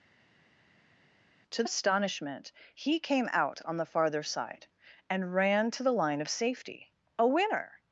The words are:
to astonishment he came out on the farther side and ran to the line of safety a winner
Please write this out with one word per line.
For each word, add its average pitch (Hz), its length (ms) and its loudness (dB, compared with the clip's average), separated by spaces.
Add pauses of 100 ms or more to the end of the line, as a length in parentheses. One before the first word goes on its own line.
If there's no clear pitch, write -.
(1500)
to - 120 -2
astonishment 190 920 -2 (200)
he 320 260 0
came 262 320 0
out 151 340 0
on 165 100 -2
the 165 80 0
farther 156 380 2
side - 440 -8 (440)
and 185 240 -2
ran 202 380 4
to - 100 -8
the 254 100 2
line 151 300 2
of 151 80 -4
safety - 640 -6 (240)
a 233 100 6
winner 339 640 0